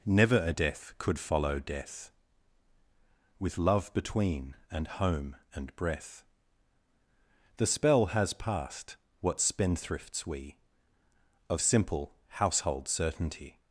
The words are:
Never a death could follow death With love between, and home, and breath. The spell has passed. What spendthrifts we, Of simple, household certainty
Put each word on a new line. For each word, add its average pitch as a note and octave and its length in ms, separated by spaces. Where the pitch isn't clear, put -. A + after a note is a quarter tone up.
Never G#2+ 380
a E2 80
death - 480
could E2+ 220
follow D2 400
death - 520
With F#2 200
love F2+ 360
between, E2+ 640
and D#2+ 160
home, D2 480
and C#2 220
breath. - 480
The A2+ 100
spell C#3 400
has G2+ 260
passed. - 600
What F2+ 220
spendthrifts - 840
we, C#2+ 320
Of E2+ 120
simple, E2+ 540
household D#2 600
certainty E2 720